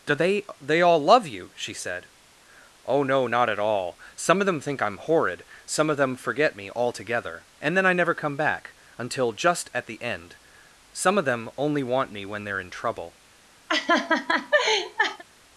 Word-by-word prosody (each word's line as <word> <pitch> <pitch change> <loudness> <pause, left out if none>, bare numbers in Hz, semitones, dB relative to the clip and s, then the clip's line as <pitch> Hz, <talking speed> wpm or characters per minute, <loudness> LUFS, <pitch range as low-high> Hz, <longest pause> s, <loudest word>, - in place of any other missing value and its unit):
"Do 145 - +3
they 190 +6 +1
they 155 +4 +2
all 175 -1 +7
love 235 - +6
you?" 95 -4 -12
she - - -8
said. - - -8 0.7
"Oh, 140 +1 +1
no, 135 -2 +2
not 120 0 +2
at 105 - -3
all. 100 -5 -2 0.2
Some 165 +3 +3
of 205 - +1
them 185 -6 +1
think 140 -1 -6
I'm 105 -2 -1
horrid. 160 - 0 0.2
Some 155 0 +1
of 150 - -1
them 135 -2 +1
forget 150 +2 0
me 100 -1 -12
altogether, 120 0 -4
and 150 +5 -1
then 190 0 +4
I 185 - +7
never 175 -1 +3
come 150 -2 -5
back, - - -1 0.2
until 120 0 -3
just 175 +8 +1
at 125 0 -4
the 115 - -12
end. 95 -8 -7 0.6
Some 185 +2 +2
of 200 - +1
them 120 -2 -2
only 145 0 -1
want 130 0 -1
me 100 -1 -10
when 105 +1 -9
they're 100 -1 -4
in 90 - -16
trouble. - - -7
135 Hz, 175 wpm, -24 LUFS, 110-160 Hz, 0.7 s, all